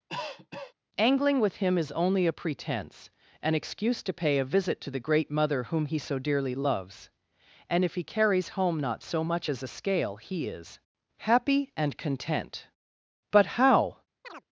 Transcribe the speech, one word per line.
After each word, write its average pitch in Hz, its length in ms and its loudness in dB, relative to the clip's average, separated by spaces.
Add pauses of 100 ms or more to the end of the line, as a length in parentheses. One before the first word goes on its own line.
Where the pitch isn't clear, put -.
(1000)
Angling 269 420 2
with 208 160 0
him 185 220 2
is 147 140 -2
only 180 340 2
a 160 60 2
pretense, 131 800 -6 (320)
an 160 120 0
excuse 214 500 -2
to 180 100 -4
pay 147 240 2
a 135 60 2
visit 175 380 0
to - 80 -6
the 123 140 -6
great 156 260 2
mother 147 340 0
whom 156 220 0
he 151 120 -4
so 139 200 -4
dearly 139 360 -2
loves; 120 560 -2 (580)
and 180 160 2
if 175 100 -2
he 170 100 -4
carries 202 520 0
home 175 240 0
not 127 220 -2
so 160 200 -2
much 170 280 -2
as 135 160 -4
a 127 40 -8
scale, 139 500 -2
he 160 300 -6
is 85 300 -10 (400)
happy 262 580 2
and 143 220 0
content. 139 720 -4 (640)
But 202 140 8 (100)
how 202 440 4 (600)